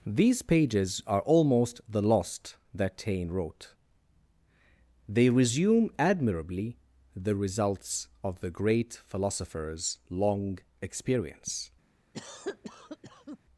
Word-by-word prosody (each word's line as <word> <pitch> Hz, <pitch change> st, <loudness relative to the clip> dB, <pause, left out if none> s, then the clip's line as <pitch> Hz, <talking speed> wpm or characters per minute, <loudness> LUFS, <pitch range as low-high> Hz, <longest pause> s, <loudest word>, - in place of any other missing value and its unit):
These 235 Hz, -, +4 dB
pages 115 Hz, -, +2 dB
are 100 Hz, 0 st, +1 dB
almost 125 Hz, -6 st, +4 dB
the 105 Hz, -1 st, -1 dB
lost 105 Hz, -3 st, +1 dB, 0.2 s
that 95 Hz, -1 st, -3 dB
Taine 95 Hz, -5 st, -4 dB
wrote. 90 Hz, -2 st, -7 dB, 1.3 s
They 120 Hz, +4 st, +5 dB
resume 160 Hz, -, +4 dB
admirably 110 Hz, -, 0 dB, 0.4 s
the 105 Hz, +2 st, -1 dB
results 100 Hz, -, -2 dB, 0.2 s
of 95 Hz, -2 st, -5 dB
the 90 Hz, -, -6 dB
great 110 Hz, +6 st, 0 dB
philosopher's 90 Hz, -4 st, -4 dB
long 100 Hz, 0 st, -1 dB, 0.2 s
experience. 120 Hz, -, -4 dB
105 Hz, 90 wpm, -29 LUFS, 95-120 Hz, 1.3 s, They